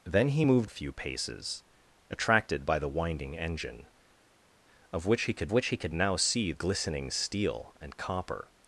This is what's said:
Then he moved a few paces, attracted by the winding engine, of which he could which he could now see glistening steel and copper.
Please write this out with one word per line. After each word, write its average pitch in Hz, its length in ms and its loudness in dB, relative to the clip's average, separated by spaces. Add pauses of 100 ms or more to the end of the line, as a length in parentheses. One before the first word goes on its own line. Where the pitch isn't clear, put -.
Then 101 240 4
he 147 160 4
moved 127 280 6
a 104 60 -6
few 69 220 -8
paces, - 720 -8 (460)
attracted 92 540 2
by 78 140 2
the 73 100 -2
winding 76 480 -2
engine, 82 520 -6 (1040)
of 92 140 -4
which 113 160 4
he 110 120 0
could 101 180 -4
which 120 140 4
he - 120 -2
could 82 160 -4
now 92 220 2
see 95 360 0
glistening 76 600 -2
steel - 720 -2
and 71 160 -14
copper. - 520 -6 (180)